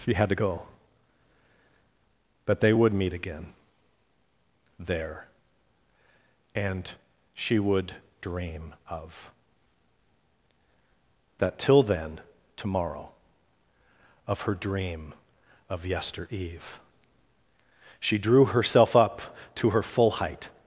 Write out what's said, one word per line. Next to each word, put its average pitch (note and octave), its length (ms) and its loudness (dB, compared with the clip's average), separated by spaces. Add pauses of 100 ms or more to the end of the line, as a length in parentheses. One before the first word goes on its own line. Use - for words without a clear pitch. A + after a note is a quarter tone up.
She B2 80 0
had G2+ 160 2
to G2 60 2
go F#2 300 -2 (1800)
but G#2 160 0
they A2 120 6
would A2+ 220 4
meet F#2+ 180 0
again, E2+ 360 -12 (1300)
there, D#2+ 460 -6 (1300)
and F#2+ 360 -4 (420)
she - 260 0
would G2 320 0 (300)
dream E2 520 -10 (160)
of E2 420 -14 (2000)
that F#2 180 -2
till C3+ 240 6
then, D#2+ 400 -4 (340)
tomorrow, F2+ 540 -6 (1160)
of G2+ 160 -4
her G#2 120 -2
dream F2+ 580 -6 (560)
of F2 180 -8
yester F2+ 440 -6
eve. E2+ 500 -12 (1200)
She - 180 -2
drew A#2+ 280 6
herself A#2 500 4
up A2 240 6 (360)
to A2 160 2
her G#2+ 100 2
full A2+ 300 2
height. - 360 -8 (180)